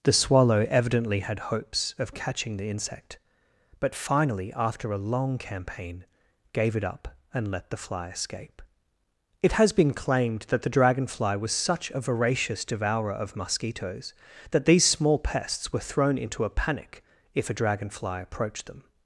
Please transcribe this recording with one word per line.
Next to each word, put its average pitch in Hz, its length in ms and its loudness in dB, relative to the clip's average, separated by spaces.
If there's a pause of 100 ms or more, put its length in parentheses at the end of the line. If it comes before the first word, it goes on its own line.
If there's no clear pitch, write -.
The 139 100 6
swallow 117 540 6
evidently 117 520 2
had 101 180 -4
hopes - 600 -4
of 120 160 -4
catching 120 420 -6
the 104 140 -4
insect, - 480 -8 (600)
but 139 140 -2
finally, 120 600 0
after 113 380 -2
a 101 60 0
long 127 400 -2
campaign, 90 680 -10 (480)
gave 110 220 2
it 104 80 0
up - 320 -8 (200)
and 110 160 -2
let 90 180 -6
the 113 80 -6
fly 87 320 -8
escape. - 540 -10 (800)
It 185 100 4
has 220 180 6
been 151 220 4
claimed 120 560 0
that 123 140 0
the 131 80 -2
dragonfly 123 640 2
was 107 140 -4
such - 400 -2
a 143 100 -4
voracious 120 640 0
devourer 107 480 -2
of 104 220 -6
mosquitoes 107 800 -6 (340)
that 143 160 2
these 175 200 8
small 147 340 4
pests - 520 -4
were 120 80 -2
thrown 139 380 0
into 117 280 -4
a 101 40 -4
panic - 540 -4 (320)
if - 160 -2
a 107 40 -2
dragonfly 104 680 -2
approached - 420 -6
them. 131 200 -16 (200)